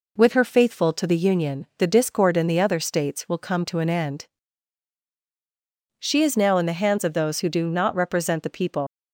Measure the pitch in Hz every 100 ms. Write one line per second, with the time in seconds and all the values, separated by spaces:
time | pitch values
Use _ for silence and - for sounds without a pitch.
0 | _ - 240 262 247 247 240 - 165 156
1 | 170 170 190 185 147 139 - _ 180 220
2 | 254 - 185 170 165 165 202 170 - 165
3 | 143 - - 170 - 180 175 165 165 170
4 | 151 143 - _ _ _ _ _ _ _
5 | _ _ _ _ _ _ _ _ _ _
6 | - 285 302 220 202 185 170 170 208 208
7 | 170 160 156 156 180 165 165 170 196 180
8 | 180 180 165 160 151 - 180 151 139 _
9 | _